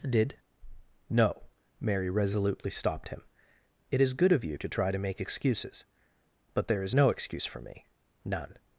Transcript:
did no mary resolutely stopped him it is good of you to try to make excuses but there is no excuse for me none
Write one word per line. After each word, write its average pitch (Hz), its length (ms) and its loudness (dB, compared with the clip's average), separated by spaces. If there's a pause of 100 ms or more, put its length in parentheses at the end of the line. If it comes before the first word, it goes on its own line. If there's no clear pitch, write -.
did 117 300 2 (720)
no 113 320 4 (360)
mary 95 300 0
resolutely 101 640 0
stopped - 380 -4
him - 120 -10 (720)
it 131 100 2
is 131 140 4
good 180 160 4
of 135 120 4
you 76 140 -4
to - 100 -6
try 95 220 0
to 95 80 0
make 98 240 -4
excuses - 640 -2 (720)
but 104 120 0
there 101 140 0
is 95 140 -2
no 139 160 6
excuse - 360 -4
for - 140 -12
me 53 260 -16 (380)
none 85 320 -6 (240)